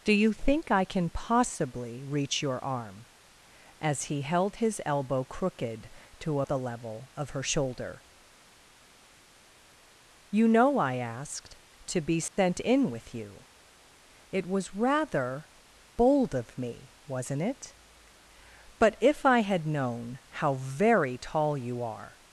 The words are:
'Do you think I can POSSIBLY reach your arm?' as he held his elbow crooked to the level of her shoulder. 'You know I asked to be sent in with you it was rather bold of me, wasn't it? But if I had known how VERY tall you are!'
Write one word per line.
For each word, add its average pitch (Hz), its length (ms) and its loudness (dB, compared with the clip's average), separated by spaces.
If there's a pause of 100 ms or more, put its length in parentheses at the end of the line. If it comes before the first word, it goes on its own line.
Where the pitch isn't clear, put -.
'Do 214 100 4
you 208 200 4
think 285 380 2
I 196 120 4
can 175 280 -2
POSSIBLY 127 920 -2
reach 139 380 -2
your 131 220 -4
arm?' 117 420 -8 (760)
as 151 260 -2
he 143 160 -4
held 175 340 0
his 220 280 -2
elbow 139 400 -2
crooked 117 640 -6 (300)
to 147 280 -2
the 143 120 -2
level 117 580 -8
of 147 140 -8
her 135 120 -6
shoulder. 127 640 -4 (2250)
'You 220 160 4
know 233 320 6
I 131 180 0
asked 120 600 -10 (300)
to 180 140 -2
be 165 200 0
sent 180 400 0
in 247 300 2
with 117 220 -10
you 104 340 -12 (840)
it 185 140 -4
was 190 280 -4
rather 196 720 0 (500)
bold 254 380 4
of 120 240 -6
me, - 360 -8 (120)
wasn't 135 340 -4
it? - 340 -4 (1000)
But 214 240 4
if 285 240 4
I 254 160 6
had 190 260 0
known 123 600 -4
how 143 280 -2
VERY 139 600 2
tall 151 400 0
you 120 260 -4
are!' 107 380 -8 (120)